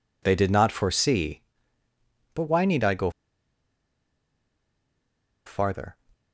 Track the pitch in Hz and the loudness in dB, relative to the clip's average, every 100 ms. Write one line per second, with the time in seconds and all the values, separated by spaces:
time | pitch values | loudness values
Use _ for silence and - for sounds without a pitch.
0 | _ _ 95 95 95 104 107 - 95 - | _ _ 0 2 4 4 2 2 -2 0
1 | - 117 76 71 _ _ _ _ _ _ | 0 0 -2 -8 _ _ _ _ _ _
2 | _ _ _ - 156 165 190 156 104 95 | _ _ _ -10 -2 0 2 2 0 0
3 | 92 - _ _ _ _ _ _ _ _ | -4 -6 _ _ _ _ _ _ _ _
4 | _ _ _ _ _ _ _ _ _ _ | _ _ _ _ _ _ _ _ _ _
5 | _ _ _ _ - - 101 95 - - | _ _ _ _ -14 -4 -4 -4 -12 -18
6 | _ _ _ | _ _ _